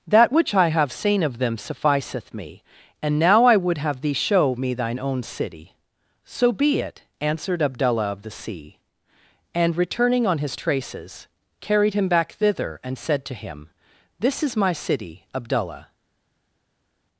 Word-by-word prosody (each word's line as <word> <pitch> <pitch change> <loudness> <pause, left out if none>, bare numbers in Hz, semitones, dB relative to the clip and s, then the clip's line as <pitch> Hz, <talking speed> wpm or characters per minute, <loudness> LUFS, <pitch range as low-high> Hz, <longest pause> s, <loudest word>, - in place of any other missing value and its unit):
"That 225 +3 +7
which 310 -7 +2
I 180 -3 +5
have 155 -4 +1
seen 205 - +1
of 145 -7 -1
them 120 -2 -1
sufficeth 140 +4 -2
me; - - -11 0.4
and 150 0 +1
now 200 +9 +7
I 240 -2 +8
would 180 -4 +1
have 145 -3 -3
thee 150 -1 -1
show 145 -3 +2
me 125 0 -2
thine 120 0 -3
own 135 -1 -3
city." 85 -6 -8 0.5
"So 245 -1 +1
be 285 +5 +2
it," - - -6 0.2
answered 160 +4 -2
Abdullah 125 -6 0
of 100 0 -7
the 110 - -10
Sea; 85 -8 -11 0.8
and, 170 -1 +1
returning 240 +7 +1
on 180 -5 +2
his 145 -2 -4
traces, 135 -3 -5 0.4
carried 210 0 +2
him 195 -2 +1
back 170 -2 +1
thither 210 -1 -1
and 130 +1 -5
said 140 +2 -2
to 130 - -7
him, 75 - -12 0.5
"This 270 +6 0
is 265 -6 -2
my 195 -3 +2
city." 105 - -5
Abdullah 120 -7 -4
150 Hz, 160 wpm, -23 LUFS, 125-200 Hz, 0.8 s, I